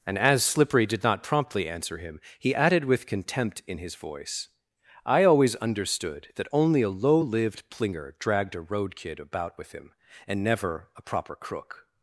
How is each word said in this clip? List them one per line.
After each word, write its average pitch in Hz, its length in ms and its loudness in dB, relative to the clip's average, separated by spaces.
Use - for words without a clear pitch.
And 98 120 -4
as 131 260 4
Slippery 139 420 4
did 104 180 -4
not 107 200 2
promptly 117 460 -2
answer 82 280 -8
him 80 220 -12
he 127 160 0
added 160 300 4
with 127 200 2
contempt 107 640 -4
in 92 100 -8
his 85 180 -10
voice, - 540 -10
"I 143 180 4
always 143 340 6
understood 98 760 -4
that 120 160 -6
only 151 300 4
a 104 80 2
low 123 300 2
lived 113 520 -2
plinger 80 500 -4
dragged 101 360 0
a 87 60 -8
road 98 340 -4
kid 78 240 -12
about 85 380 -8
with - 160 -16
him - 200 -16
and 101 160 -4
never 98 520 -2
a - 60 -18
proper 80 340 -6
crook." - 540 -14